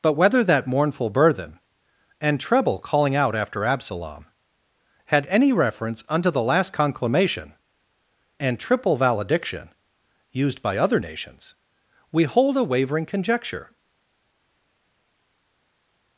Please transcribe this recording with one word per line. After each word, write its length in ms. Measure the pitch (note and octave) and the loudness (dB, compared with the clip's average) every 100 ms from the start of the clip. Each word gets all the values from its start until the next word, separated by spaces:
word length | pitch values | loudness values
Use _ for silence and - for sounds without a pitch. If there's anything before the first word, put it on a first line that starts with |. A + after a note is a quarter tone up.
But 120 | D#3+ | 0
whether 300 | D3 F#3+ B3+ | 4 4 4
that 240 | F#3 C#3+ B2+ | 2 2 2
mournful 420 | B2+ D3 - A2+ | 0 0 0 -2
burthen, 500 | A2+ D#3+ C#3 D#2 D#2 _ _ _ _ _ _ | 4 4 4 -8 -16 _ _ _ _ _ _
and 200 | D3+ C#3+ | -2 -2
treble 400 | - B3+ G3 F#2+ | 0 2 2 -2
calling 360 | - D3 C#3+ | -2 0 2
out 200 | C#3 C3 | 2 0
after 300 | G#2+ G#2 G#2 | 0 -4 -2
Absalom, 600 | G#2+ C3 - F2+ D#2+ D2+ D#2 _ _ _ _ _ _ _ | -2 -2 -4 -8 -10 -12 -20 _ _ _ _ _ _ _
had 200 | - D3 C#3+ | 0 0 2
any 240 | G3+ C#4 | 2 4
reference 520 | A3 A#2+ - A2+ A2+ - | 4 0 0 -6 -6 -4
unto 220 | D#3+ F3+ | 0 0
the 100 | C#3 | 0
last 300 | A#2 D#3+ F#3 | 2 0 0
conclamation, 800 | - D3 C#3 A#2+ C#3 G3 - D2+ _ _ _ _ _ _ _ _ _ | 0 -2 0 0 2 0 -2 -12 _ _ _ _ _ _ _ _ _
and 200 | C3+ A#2+ | -4 -2
triple 380 | - - G3 C3 | -2 0 0 2
valediction, 720 | C3 G#2+ G2+ E3+ - E2 D2+ _ _ _ _ _ _ | 2 2 0 -2 -2 -12 -14 _ _ _ _ _ _
used 300 | B2+ C#3 - | -2 -2 -2
by 160 | G#2 G2 | -4 0
other 220 | F3+ A3 | 0 0
nations, 580 | E2 - - - - _ _ _ _ _ _ | -4 -12 -16 -16 -20 _ _ _ _ _ _
we 120 | D#3 | -2
hold 320 | D3+ A#3 C4+ C4+ | 2 2 2 0
a 80 | |
wavering 420 | G#3 B2+ C3 D#3 D#3+ | 0 0 0 -4 -4
conjecture. 680 | G3+ F#3 A#3 - - - _ _ _ _ _ _ _ _ _ _ _ _ _ _ _ _ _ _ _ _ _ _ _ _ | -4 -2 -4 -4 -12 -14 _ _ _ _ _ _ _ _ _ _ _ _ _ _ _ _ _ _ _ _ _ _ _ _